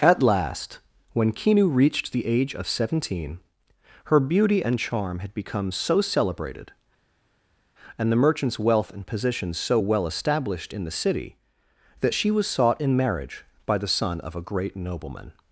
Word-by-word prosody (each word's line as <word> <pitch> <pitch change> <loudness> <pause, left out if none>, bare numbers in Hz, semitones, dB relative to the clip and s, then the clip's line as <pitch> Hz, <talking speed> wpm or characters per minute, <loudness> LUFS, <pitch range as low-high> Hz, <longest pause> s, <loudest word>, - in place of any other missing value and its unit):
At 175 -3 +7
last, 95 - +1 0.3
when 110 -1 +2
Kinu 205 - +4
reached 140 +1 +3
the 125 -2 -2
age 125 +4 0
of - - -7
seventeen, 95 - -2 0.7
her 150 - +6
beauty 195 +7 +3
and 120 0 0
charm 100 -7 -3
had 100 +1 -9
become 100 -2 -4
so 165 - +2
celebrated, 100 - -2 1.3
and 115 0 +1
the 115 +2 +4
merchant's 145 -5 +2
wealth 110 -1 +2
and 100 -2 -12
position 110 -6 -3
so 115 +8 +1
well 105 -3 +1
established 115 - -2
in 100 -3 -6
the 80 - -5
city, - - -2 0.6
that - - +1
she 210 - +2
was 210 -2 +2
sought 120 +2 +2
in 135 -3 +2
marriage 130 -3 -2 0.2
by 105 - +2
the 100 0 -4
son 85 -2 0
of 80 +1 -10
a 85 - -6
great 95 +1 -5
nobleman. 90 -3 -9
115 Hz, 160 wpm, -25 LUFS, 95-140 Hz, 1.3 s, At